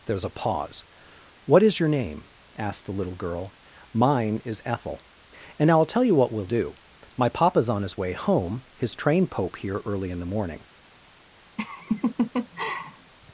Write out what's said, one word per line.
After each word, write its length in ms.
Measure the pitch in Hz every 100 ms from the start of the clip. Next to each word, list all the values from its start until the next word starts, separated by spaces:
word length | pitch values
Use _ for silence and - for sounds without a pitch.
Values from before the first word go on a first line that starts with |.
There 100 | -
was 100 | 101
a 40 | 92
pause. 560 | - 117 82 71 - - - - - - -
"What 160 | - 165
is 180 | 214 -
your 100 | 160
name?" 360 | 147 98 73 - - - -
asked 280 | 107 -
the 60 | -
little 220 | 98 90
girl. 400 | 90 92 87 98 - - - -
"Mine 480 | 113 127 135 107 110
is 160 | 120 107
Ethel. 380 | 127 117 - 69 - - - - - -
And 80 | 156
now 100 | 160
I'll 80 |
tell 180 | 156 247
you 120 | 254
what 180 | 156 120
we'll 140 | 110
do. 300 | 95 117 73 - - - - -
My 100 | 120
papa's 420 | - 175 180 117
on 140 | 104
his 140 | 98 -
way 160 | 92
home 520 | 87 - 170 87 117 - -
his 180 | 123
train 320 | - 151 170 180
pope 300 | - 90 -
here 240 | 98 98
early 240 | - 101 95
in 120 | 87
the 120 | 87
morning. 300 | 104 92 - - - - - - - - - - - - - - 226 247 - 226 247 240 170 440 - - - - - -